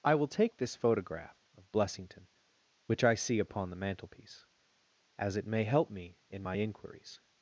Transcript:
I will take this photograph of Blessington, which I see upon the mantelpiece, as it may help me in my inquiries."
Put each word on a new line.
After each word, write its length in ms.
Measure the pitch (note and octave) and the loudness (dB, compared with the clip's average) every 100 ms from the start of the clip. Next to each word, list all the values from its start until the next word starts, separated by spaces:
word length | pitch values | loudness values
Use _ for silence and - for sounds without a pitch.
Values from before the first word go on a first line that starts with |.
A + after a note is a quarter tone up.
I 120 | D3 | 4
will 120 | D#3 D3 | 2 2
take 300 | - A#3 _ | 2 0 _
this 180 | B2 | -6
photograph 640 | - A#2 G#2+ F2+ D#2+ - _ _ | 2 4 4 0 -10 -10 _ _
of 160 | - - | -20 -2
Blessington, 560 | G#2+ G#2 - F#2 - F#2 _ _ _ _ _ - | 0 0 -2 -14 -18 -20 _ _ _ _ _ -2
which 160 | A2+ | 4
I 100 | B2 | 6
see 260 | A2 - A2+ | 4 0 0
upon 300 | F#2+ G#2 F#2 | 0 -4 -6
the 60 | |
mantelpiece, 720 | F2+ G2 F#2+ F#2 - A#2 - _ _ _ _ _ _ _ - | -4 -4 -4 -10 -18 -20 -20 _ _ _ _ _ _ _ -4
as 180 | G2+ | -2
it 100 | G2 | -2
may 180 | G2 A2 | -2 -2
help 260 | G#2+ C#3+ - | 2 2 0
me 300 | G2 E2+ - _ | -6 -14 -18 _
in 140 | G2 | -8
my 160 | F#2 F#2+ | -4 -2
inquiries." 640 | G#2+ G2+ - - - - _ _ | -2 -6 -14 -16 -18 -20 _ _